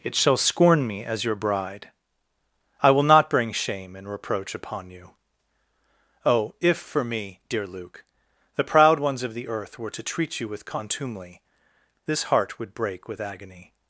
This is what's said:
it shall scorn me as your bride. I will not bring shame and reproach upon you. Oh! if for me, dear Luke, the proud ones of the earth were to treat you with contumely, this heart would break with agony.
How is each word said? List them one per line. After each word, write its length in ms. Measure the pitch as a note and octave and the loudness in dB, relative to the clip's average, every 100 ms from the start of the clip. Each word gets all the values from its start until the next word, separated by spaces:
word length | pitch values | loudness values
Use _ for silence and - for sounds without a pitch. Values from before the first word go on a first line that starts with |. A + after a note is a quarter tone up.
it 120 | C3 | -4
shall 220 | - D3+ C3 | 2 2 4
scorn 480 | - - F3 D#3+ A#2+ | 0 4 6 6 2
me 160 | G2+ | -6
as 200 | A#2 A2+ | -6 -4
your 120 | A2+ | -2
bride. 540 | G#2 G#2+ G2 F#2+ G2+ - _ _ _ _ _ _ _ _ _ | -2 0 -2 -4 -12 -18 _ _ _ _ _ _ _ _ _
I 100 | C#3 | 4
will 120 | C#3 | 6
not 260 | D3 D#3 D3+ | 8 6 6
bring 220 | C3+ A#2 | 0 0
shame 440 | - - G2 F#2+ | -4 -6 -6 -10
and 120 | F#2 G2 | -14 -10
reproach 480 | G#2 - G#2 F#2+ | -10 -4 -4 -4
upon 340 | - - G#2 F#2 | -12 -10 -10 -10
you. 220 | F2+ F2+ _ _ _ _ _ _ _ _ _ _ _ | -20 -20 _ _ _ _ _ _ _ _ _ _ _
Oh! 300 | D3 A#2+ G#2+ _ | 2 2 0 _
if 160 | F3 E3+ | 0 0
for 260 | - D3+ | -2 -4
me, 380 | A#2+ A2+ G2+ F#2+ _ | -2 -6 -8 -16 _
dear 160 | A2 G2 | -4 -4
Luke, 380 | F#2 F2 - _ _ _ _ _ - | -10 -12 -18 _ _ _ _ _ -6
the 80 | |
proud 360 | - D#3 D#3 D#3+ | 2 6 6 6
ones 240 | C#3+ C3 | 0 -4
of 120 | A#2+ | -6
the 140 | A2+ A#2+ | -6 -6
earth 300 | A2 G2 - | -6 -8 -10
were 120 | A2 | -10
to 120 | - | -8
treat 380 | - - D#3+ - | -8 -4 -4 -4
you 80 | A2+ | -6
with 160 | G#2 | -8
contumely, 760 | - - G#2+ - C3+ G#2 F2+ F2+ _ _ _ _ _ _ - | -8 -8 -6 -6 -6 -8 -12 -18 _ _ _ _ _ _ -4
this 180 | D3+ | -4
heart 340 | - B2+ G2 - | 2 2 2 -6
would 160 | A2 | -10
break 340 | - A2 F#2 - | -4 -4 -4 -10
with 120 | G2+ | -8
agony. 540 | G2+ G2 F#2+ F2+ F2+ _ | -8 -8 -16 -18 -20 _